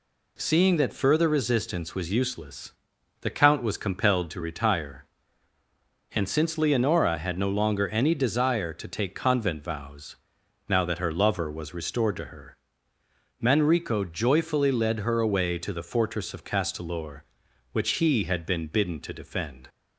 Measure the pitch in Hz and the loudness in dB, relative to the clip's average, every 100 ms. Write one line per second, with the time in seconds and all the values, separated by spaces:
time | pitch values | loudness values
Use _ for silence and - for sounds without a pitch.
0 | _ _ _ - - 160 190 170 123 - | _ _ _ -10 0 4 4 4 0 2
1 | 135 156 165 151 113 117 - 90 80 95 | 4 4 4 2 2 0 0 -4 -4 -4
2 | 85 110 123 - 71 - - _ _ _ | 0 0 0 -4 -12 -14 -16 _ _ _
3 | _ _ 110 - 147 147 117 - 104 90 | _ _ -6 4 4 6 0 -2 -4 2
4 | 107 92 85 90 82 - 113 87 73 67 | 2 2 -2 -6 -6 -2 0 0 -4 -12
5 | - _ _ _ _ _ _ _ _ _ | -20 _ _ _ _ _ _ _ _ _
6 | _ 110 98 - 160 - 156 135 131 165 | _ -2 0 0 0 2 2 4 4 4
7 | 101 80 87 87 98 101 107 101 98 107 | 2 0 -2 -2 0 2 2 2 0 2
8 | 143 156 127 104 131 120 85 80 87 - | 0 2 0 2 0 0 -2 -6 -10 -4
9 | 98 - 135 127 104 76 78 73 71 71 | -4 -2 0 2 0 -2 -6 -8 -10 -14
10 | - - _ _ _ _ - 95 87 82 | -18 -20 _ _ _ _ 0 0 2 0
11 | 87 80 107 90 80 76 76 87 - 120 | -2 2 2 2 -4 -6 -8 -8 -6 0
12 | 110 85 71 76 69 - _ _ _ _ | -2 -2 -8 -12 -18 -20 _ _ _ _
13 | _ _ _ _ 117 147 151 170 170 107 | _ _ _ _ 2 4 4 2 2 -2
14 | 90 82 117 156 160 151 143 123 110 107 | -2 -2 2 2 0 0 2 2 0 0
15 | 104 117 110 98 87 87 - 85 82 117 | 0 0 2 2 2 0 -2 -6 -2 -2
16 | 110 110 - - - 101 92 - 85 85 | 0 -2 -6 -12 -4 -2 -2 -6 -6 -4
17 | 78 73 _ _ _ _ _ 113 - - | -6 -12 _ _ _ _ _ -4 -2 0
18 | 165 127 85 90 80 87 80 110 92 78 | 2 2 0 -2 0 -2 0 0 0 -4
19 | - - 73 98 78 67 65 _ _ | -8 -12 -6 -4 -6 -10 -20 _ _